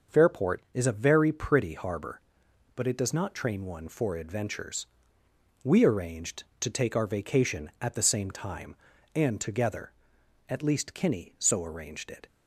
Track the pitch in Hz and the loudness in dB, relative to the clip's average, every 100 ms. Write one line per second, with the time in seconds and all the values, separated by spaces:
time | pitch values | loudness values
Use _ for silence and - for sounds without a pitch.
0 | _ 151 170 - 92 90 _ 127 123 104 | _ 6 6 4 -2 -2 _ 0 0 4
1 | 135 156 156 156 - 139 90 78 95 82 | 6 6 4 0 2 2 2 -6 -6 -6
2 | 64 - _ _ _ _ _ - 123 123 | -8 -14 _ _ _ _ _ -4 -4 0
3 | 123 160 196 - 123 98 95 80 80 - | 0 0 -4 -4 -4 -4 -6 -10 -12 -4
4 | 110 82 80 104 104 - - - - _ | -4 -4 -6 -6 -6 -6 -8 -10 -12 _
5 | _ _ _ _ _ _ 123 202 196 104 | _ _ _ _ _ _ 4 6 6 4
6 | 85 82 82 - - _ 123 - 117 117 | -4 -10 -12 -12 -20 _ -6 -2 -2 0
7 | 107 107 - 139 127 87 76 _ 120 - | -2 -4 2 2 2 -2 -10 _ -6 0
8 | - 110 98 - 101 85 78 - _ _ | 0 0 -4 -8 -10 -10 -12 -18 _ _
9 | _ 151 147 107 - 107 117 - - _ | _ 0 0 0 -4 0 -2 -2 -14 _
10 | _ _ _ _ - 127 151 147 - - | _ _ _ _ -10 -4 0 -2 -4 -2
11 | 185 95 - _ - 104 82 82 76 73 | -2 -2 -8 _ 0 0 -4 -8 -10 -12
12 | - - - _ | -12 -16 -18 _